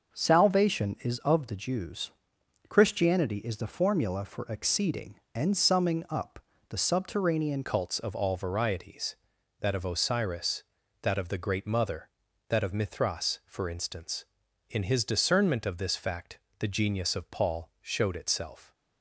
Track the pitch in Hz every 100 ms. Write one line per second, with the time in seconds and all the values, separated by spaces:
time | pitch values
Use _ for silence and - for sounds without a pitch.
0 | _ - - 165 202 190 202 - 104 -
1 | 120 123 143 160 127 98 - 127 82 -
2 | - _ _ _ _ _ _ - 208 -
3 | 170 180 135 104 120 110 113 - 185 202
4 | 104 95 101 - 110 110 - - 202 -
5 | - - _ 113 160 196 - 185 175 165
6 | - 139 - - _ _ _ - - 185
7 | 185 208 180 160 151 139 131 101 90 -
8 | 110 95 98 92 92 98 117 92 - -
9 | - - _ _ _ _ 101 98 90 87
10 | - 120 107 85 - - _ _ _ _
11 | 107 98 87 92 98 95 104 113 110 80
12 | - _ _ _ _ 110 95 104 107 -
13 | 113 82 - - _ - 90 85 - 85
14 | 85 - - _ _ _ _ 110 92 127
15 | - 110 - 185 202 123 104 87 95 -
16 | - 87 - - _ _ 107 98 104 98
17 | 87 95 - - 95 82 82 _ - -
18 | 104 85 - - 80 - - _ _ _